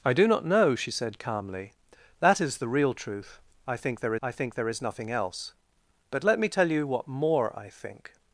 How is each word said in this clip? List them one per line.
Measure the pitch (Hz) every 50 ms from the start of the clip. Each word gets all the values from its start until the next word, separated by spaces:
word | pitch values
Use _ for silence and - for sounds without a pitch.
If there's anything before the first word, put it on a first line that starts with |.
| _
"I | 135 127
do | 160 202
not | 226 226 - -
know," | 160 185 220 208 156 127
she | 107 - 127
said | - - 123 113 101 -
calmly; | - 123 110 104 98 98 95 92 95 101 _ _ _ _ - _ - _ _ _
"that | - 175 196 -
is | 175 139 -
the | - 139
real | 117 123 143 143 135 113
truth. | - - 117 104 101 101 - - - _ _ _ _ _
I | - 123
think | 113 - 139 120 -
there | - 117 110 113
I | 135 123
think | 117 - 139 120 -
there | - 117 113
is | 113 -
nothing | 131 110 95 - 113 107
else. | 120 120 98 92 - - - - _ _ _ _ _ _ _ _ _ _ _ _
But | - 139 160
let | 208 220 220
me | 220 208
tell | - 196 180 165
you | 156 151 147
what | 139 127 117 - 147
more | 131 135 151 156 160 143 117 107 - 101
I | 104 98
think." | - - - 101 101 - _ - _ _ _ _